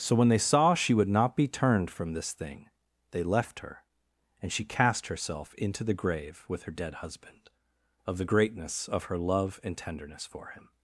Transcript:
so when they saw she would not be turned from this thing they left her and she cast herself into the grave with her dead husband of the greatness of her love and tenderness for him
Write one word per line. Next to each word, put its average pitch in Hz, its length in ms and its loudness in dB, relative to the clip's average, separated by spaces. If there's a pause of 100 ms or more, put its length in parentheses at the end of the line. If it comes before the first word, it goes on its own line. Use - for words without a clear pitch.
so - 140 2
when 120 140 6
they 113 100 6
saw 156 340 6
she 123 220 2
would 104 120 4
not 107 280 2
be 147 120 2
turned 110 440 2
from 85 220 -6
this 80 200 -6
thing - 380 -12 (400)
they 87 100 -4
left 98 380 0
her - 240 -16 (580)
and 95 100 -6
she - 140 -4
cast - 420 0
herself 78 460 -8
into 101 300 -4
the 110 100 0
grave 80 540 -4
with 90 160 -6
her - 80 -10
dead 80 240 -8
husband - 560 -16 (560)
of 90 100 -4
the 92 80 -2
greatness 107 640 0
of 95 160 -2
her 90 140 -4
love 95 440 0
and 87 140 -6
tenderness 76 500 -12
for - 260 -16
him - 180 -20 (140)